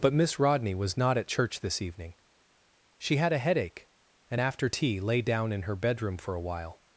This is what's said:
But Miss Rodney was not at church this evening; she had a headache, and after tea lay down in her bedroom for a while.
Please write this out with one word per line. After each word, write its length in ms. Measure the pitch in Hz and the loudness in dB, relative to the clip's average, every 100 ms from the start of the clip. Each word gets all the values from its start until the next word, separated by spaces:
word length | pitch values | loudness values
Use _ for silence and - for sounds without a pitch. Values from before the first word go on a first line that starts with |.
But 120 | 135 | 4
Miss 260 | 147 165 - | 4 2 4
Rodney 340 | 139 143 110 | 2 4 0
was 240 | 92 98 127 | -2 -2 2
not 200 | 127 123 | 2 2
at 100 | - | 0
church 320 | - 120 - | 0 0 -2
this 220 | - - | -4 -4
evening; 340 | 92 85 85 - _ _ _ _ _ _ _ _ | -6 -8 -14 -14 _ _ _ _ _ _ _ _
she 200 | - 147 | -2 2
had 140 | 170 | 2
a 60 | 151 | 2
headache, 500 | 135 170 90 - - _ _ _ _ | 2 2 0 -8 -20 _ _ _ _
and 120 | 120 | -2
after 300 | 127 - 127 | -2 0 -2
tea 320 | - 143 95 | 0 0 0
lay 220 | 101 120 | 0 0
down 300 | 117 113 113 | 2 0 0
in 120 | 101 | -2
her 120 | 92 95 | -2 0
bedroom 420 | 117 120 107 90 | 0 0 -2 -4
for 180 | - 90 | -4 -4
a 60 | |
while. 400 | 87 85 82 - _ | -4 -6 -8 -14 _